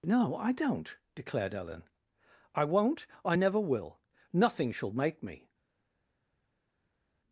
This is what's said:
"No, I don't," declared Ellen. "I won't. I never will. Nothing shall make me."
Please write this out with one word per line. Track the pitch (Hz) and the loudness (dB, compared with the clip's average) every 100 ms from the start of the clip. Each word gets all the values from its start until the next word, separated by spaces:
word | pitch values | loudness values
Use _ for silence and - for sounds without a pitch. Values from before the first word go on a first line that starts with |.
"No, | 160 247 185 | 2 2 2
I | - 220 | 0 -2
don't," | 254 302 117 - - _ | 0 0 -2 -6 -16 _
declared | - - 123 98 | -14 -4 -2 -2
Ellen. | 98 87 82 - _ _ _ _ _ _ | -4 -8 -12 -16 _ _ _ _ _ _
"I | - | -2
won't. | 151 185 220 330 - - | 2 2 2 -2 -8 -8
I | - | 0
never | 175 190 208 | 4 4 2
will. | 196 117 78 - _ _ _ | 0 0 -2 -14 _ _ _
Nothing | 175 233 - 127 | 2 2 2 -4
shall | - 110 | -2 -4
make | 113 151 160 | 0 -2 -2
me." | 101 71 _ _ _ _ _ _ _ _ _ _ _ _ _ _ _ _ _ _ _ | -14 -14 _ _ _ _ _ _ _ _ _ _ _ _ _ _ _ _ _ _ _